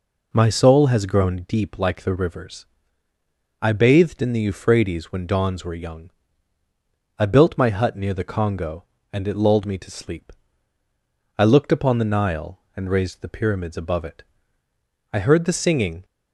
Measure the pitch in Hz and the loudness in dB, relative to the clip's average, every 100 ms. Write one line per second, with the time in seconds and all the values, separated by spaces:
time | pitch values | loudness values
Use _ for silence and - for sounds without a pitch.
0 | _ _ _ 110 113 - 131 139 147 123 | _ _ _ 2 2 4 6 6 4 0
1 | 98 101 92 90 87 110 98 - 92 92 | 0 0 0 -2 -4 -4 -4 -4 -4 -4
2 | - 92 90 - 80 - _ _ _ _ | -6 -4 -4 -6 -18 -20 _ _ _ _
3 | _ _ _ _ _ _ 107 104 117 151 | _ _ _ _ _ _ -2 4 6 6
4 | 170 - 123 117 104 - - 117 101 82 | 4 0 -4 -2 -2 -2 2 2 2 -4
5 | - 95 87 95 95 90 87 85 82 82 | -6 -10 -2 0 0 -4 -8 -10 -10 -14
6 | 82 _ _ _ _ _ _ _ _ _ | -20 _ _ _ _ _ _ _ _ _
7 | _ - 107 127 160 - 123 95 117 98 | _ -4 2 4 4 4 0 0 -4 -2
8 | 98 92 - - 107 95 80 80 _ _ | -6 -4 -6 -2 -2 -2 -8 -10 _ _
9 | _ 101 98 98 107 107 101 95 - - | _ -8 -6 0 4 4 0 -8 -10 -18
10 | - 82 _ - _ _ _ _ _ _ | -12 -14 _ -20 _ _ _ _ _ _
11 | _ _ _ - 107 - - 160 135 120 | _ _ _ 0 2 2 2 -2 0 -2
12 | 110 104 101 78 82 90 _ - 95 95 | -2 -2 -2 -4 -10 -18 _ -12 -2 -2
13 | 92 - - - 110 98 87 90 82 87 | -2 -8 -16 -4 -4 -4 -6 -10 -6 -6
14 | 80 _ _ _ _ _ _ _ _ _ | -6 _ _ _ _ _ _ _ _ _
15 | _ 107 98 165 170 - 180 151 95 82 | _ -4 2 2 2 -2 -2 0 -2 -6
16 | - _ _ | -18 _ _